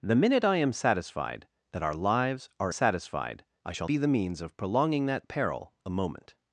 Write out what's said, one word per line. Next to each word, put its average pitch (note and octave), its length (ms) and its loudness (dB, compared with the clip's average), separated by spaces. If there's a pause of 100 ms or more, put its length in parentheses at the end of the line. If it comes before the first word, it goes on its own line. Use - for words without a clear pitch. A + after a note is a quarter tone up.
The G#2 120 2
minute A#3 280 4
I G3 140 4
am C#3+ 160 2
satisfied D#2+ 720 -2 (280)
that E2+ 100 -4
our D2+ 100 0
lives B2 560 0 (100)
are F#2+ 140 -2
satisfied, D#2+ 720 -2 (220)
I F2 80 -8
shall F2 180 -4
be D3+ 100 0
the C#3+ 100 0
means F#2 360 0
of E2 160 -10
prolonging C#3 480 0
that C3+ 220 -4
peril E2+ 440 -4 (140)
a F#2+ 40 -6
moment. F2+ 440 -4 (180)